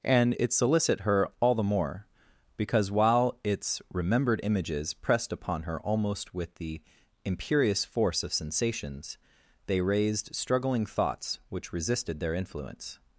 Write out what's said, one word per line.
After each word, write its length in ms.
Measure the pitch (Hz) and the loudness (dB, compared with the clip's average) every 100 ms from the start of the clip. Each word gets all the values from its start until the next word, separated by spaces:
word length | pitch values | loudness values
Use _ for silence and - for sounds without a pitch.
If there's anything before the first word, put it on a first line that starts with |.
And 320 | - 127 120 - | 4 4 4 2
it 160 | - | 0
solicit 480 | - 123 160 - 110 | 2 2 4 2 0
her 280 | 104 101 98 _ | 2 2 2 _
all 160 | 123 | 2
the 80 | 113 | 2
more, 440 | 101 101 76 85 - _ _ _ _ - | 2 2 0 -4 -14 _ _ _ _ -6
because 340 | 107 113 98 | 0 2 2
while 480 | 101 107 120 123 - | 4 4 4 2 0
its 380 | 104 98 - - - | -2 -2 -4 -10 -6
remembered 480 | 90 87 117 131 110 | -2 2 2 2 0
images 500 | 104 104 80 73 80 | 2 0 0 -4 -4
pressed 380 | - - 117 - | -6 0 0 0
upon 320 | 90 - 82 | -6 -4 -4
her 160 | 80 80 | -4 -4
almost 520 | - 107 104 101 - | -2 0 0 -2 -6
with 220 | 90 85 | -6 -6
the 260 | _ 80 78 _ _ _ _ | _ -8 -8 _ _ _ _
imperious 600 | 98 87 - 151 117 98 | -4 -4 0 4 4 2
force 380 | - - 104 - | -2 0 0 0
of 100 | 78 | -4
sensations, 840 | - 78 - 117 - 73 69 - - _ _ _ _ - | -4 -4 -2 -2 -2 -8 -10 -14 -18 _ _ _ _ -2
they 140 | 95 | 0
raised 540 | 90 104 107 107 - | 2 2 2 0 -6
struggling 500 | - - 127 131 123 | -10 -2 0 0 -2
thoughts 540 | 107 - 85 62 - - _ | -2 0 -2 -2 -8 -10 _
which 240 | 92 - | -8 -6
resisted 460 | 87 85 120 - 76 | -6 -2 -2 -2 -4
their 140 | 82 | -2
influence. 680 | 85 95 76 64 - - - _ | -2 -4 -8 -10 -12 -16 -18 _